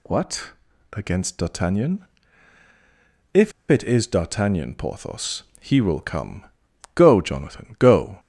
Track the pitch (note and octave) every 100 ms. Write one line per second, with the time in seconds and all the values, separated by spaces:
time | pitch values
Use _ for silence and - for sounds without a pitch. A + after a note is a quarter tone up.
0 | - G2+ F3+ - - _ _ _ _ -
1 | - F2+ F2+ - E2+ - F2+ G2 C#3 F#3+
2 | - _ _ _ _ _ _ _ _ _
3 | _ _ _ F#3 G#3+ - - C#3+ - A#2+
4 | A2 F#2+ E2 - G2+ F#2 B1+ - B1 -
5 | - - - - _ _ - C#3 G2+ D2
6 | - D#2 G1+ C#2 - _ _ _ - -
7 | E3+ G#2 - C2+ - - - - B2 G2
8 | - G2